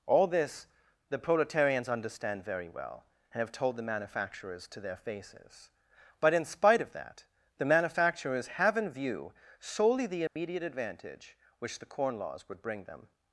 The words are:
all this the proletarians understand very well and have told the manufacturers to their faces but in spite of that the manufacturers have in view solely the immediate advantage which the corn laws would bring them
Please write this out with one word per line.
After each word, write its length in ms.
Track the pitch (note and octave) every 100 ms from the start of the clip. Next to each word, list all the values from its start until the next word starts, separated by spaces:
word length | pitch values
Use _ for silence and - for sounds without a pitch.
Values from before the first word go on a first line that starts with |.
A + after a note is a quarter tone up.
| -
all 180 | C#3+
this 420 | F#3 E3+ D3 - - _ _ _ _
the 100 | C3+
proletarians 680 | - E3 D3+ D#3+ C#3+ C3 B2
understand 540 | A#2 A2 - A2 G2+
very 260 | F#2+ F#2 F2
well 360 | C#2 C2 - _ _ _
and 60 | A#2
have 120 | A2+
told 260 | - C3 A#2
the 60 |
manufacturers 840 | A2+ G#2+ G2+ A2 G2 - G2 F2+ -
to 100 | -
their 160 | G2
faces 760 | F#2 - G2+ F#2+ - - - - _ _ _ - _
but 140 | D#3
in 100 | E3
spite 380 | D#3 - G#3 A#3
of 100 | C#3
that 340 | - - - _ _ _ _
the 60 |
manufacturers 920 | C#3 D#3+ E3+ F3+ E3+ E3 C#3+ B2+ A#2 -
have 200 | F#3+ A3
in 120 | G3+
view 460 | B2+ C3+ F2+ D2+ - - -
solely 480 | - - G#3+ B3+ A#3
the 160 | F3
immediate 400 | D#3+ D#3 E3+ F3
advantage 720 | E3 C3 A2 F2+ F2+ C2+ - - _ _
which 180 | A#2 -
the 80 |
corn 320 | - - C3+ A2+
laws 320 | F2 C2+ -
would 140 | F2+
bring 220 | A2+ G#2
them 260 | F#2 D2 - _ _